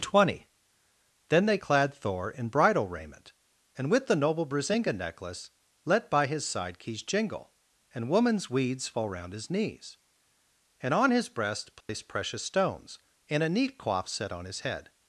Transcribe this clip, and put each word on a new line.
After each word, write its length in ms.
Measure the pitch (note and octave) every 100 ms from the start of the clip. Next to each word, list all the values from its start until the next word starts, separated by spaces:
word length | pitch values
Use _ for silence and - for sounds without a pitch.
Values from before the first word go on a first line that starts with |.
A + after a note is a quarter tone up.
Twenty, 460 | - G3+ F#3 F2 - _ _ _ _ _ _ _ _
Then 160 | D#3
they 120 | G#3 G3
clad 360 | - C#3+ C#3
Thor 380 | - G#2+ F#2 F#2
in 180 | - A2+
bridal 400 | C3+ F#3+ F#3 G2
raiment, 440 | E2 D#2 - - _ _ _ _ -
and 140 | C3+
with 180 | B3 C4+
the 80 | F#3
noble 300 | C#3+ D#3+ D3+
Brisinga 460 | C#3+ C#3 A3 A3
necklace, 580 | G#2 E2+ - F2+ F2+ - _ _ _
let 260 | - G#3 -
by 160 | D3 C#3
his 180 | D3+
side 340 | - G#2+ F2+ F2+
keys 240 | - A2
jingle, 500 | - G3 A3 G#2 - _ _ _ _
and 160 | B2+ A#2
woman's 400 | F#3+ A#3+ G#3+ -
weeds 380 | B2+ B2+ C3 -
fall 200 | A#2+ A2
round 240 | F2+ F2+
his 180 | G#2+ A2
knees; 480 | F#3 F#3 C#2+ - - _ _ _ _ _ _ _ _
and 140 | C3
on 160 | E3+ C4
his 180 | A#3+ -
breast 480 | - G#2 G#2 - -
placed 320 | - G#2+ -
precious 340 | G#2+ F#2+ A2
stones, 560 | - F#3+ F3+ D#2+ - - _ _ _
and 140 | D3+
a 80 | D#3+
neat 280 | G3 C4+ -
coif 300 | - F#2 -
set 240 | - G2
on 140 | F2+ F2+
his 140 | -
head. 300 | C#3 F2 - _